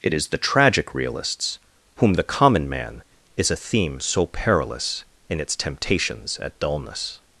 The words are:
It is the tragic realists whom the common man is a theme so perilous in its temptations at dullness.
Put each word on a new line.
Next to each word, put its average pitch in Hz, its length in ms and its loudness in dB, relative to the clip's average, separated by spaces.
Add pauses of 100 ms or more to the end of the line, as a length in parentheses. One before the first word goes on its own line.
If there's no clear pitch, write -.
It 90 100 2
is 76 140 0
the - 100 -2
tragic - 560 4
realists - 640 -4 (380)
whom 101 180 6
the - 80 2
common 107 460 2
man 110 340 -8 (340)
is - 140 0
a 82 40 0
theme 80 440 -2
so - 260 0
perilous 65 800 -2 (240)
in 85 100 -2
its - 160 -4
temptations - 880 -2
at - 180 -8
dullness. 73 640 -4 (200)